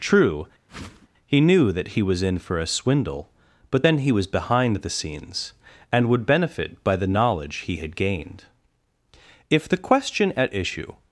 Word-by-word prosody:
True, 135 - +3 0.8
he 140 - +3
knew 165 - +6
that 90 +2 -5
he 105 +1 -1
was 95 -2 0
in 95 -1 0
for 90 0 -5
a 80 - -4
swindle, 120 - -1 0.4
but 135 - 0
then 160 -2 +5
he 135 0 +1
was 100 -5 +1
behind 120 +1 0
the - - -9
scenes, 75 -1 -6 0.4
and 120 0 +3
would 120 -2 +1
benefit 165 +3 0
by 100 -2 +2
the 95 +1 -3
knowledge 95 -8 0
he 90 - -6
had 80 -1 -11
gained. 95 -5 -4 1.0
If 155 +1 +2
the 185 - +1
question 260 -2 +1
at 130 -1 0
issue 95 -3 -5
110 Hz, 165 wpm, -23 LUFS, 90-145 Hz, 1.0 s, knew